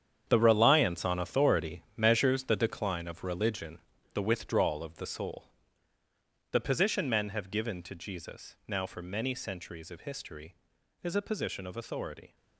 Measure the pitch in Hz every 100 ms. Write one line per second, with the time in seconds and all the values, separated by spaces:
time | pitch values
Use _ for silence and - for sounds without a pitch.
0 | _ _ _ 117 113 107 117 156 104 85
1 | 92 90 87 135 143 90 80 78 _ -
2 | 113 117 135 131 - 104 113 - 104 85
3 | 85 85 92 90 110 110 78 78 _ _
4 | _ - 101 113 - 110 87 76 80 -
5 | 92 - 95 - - _ _ _ _ _
6 | _ _ _ _ _ 123 - 127 208 -
7 | 151 110 104 104 92 104 113 90 87 90
8 | - 90 85 87 - - - 98 92 -
9 | 90 101 127 123 - 90 - 85 80 85
10 | - - - 78 78 _ _ _ _ _
11 | 175 190 - 196 107 - 92 98 - 143
12 | 85 76 - _ _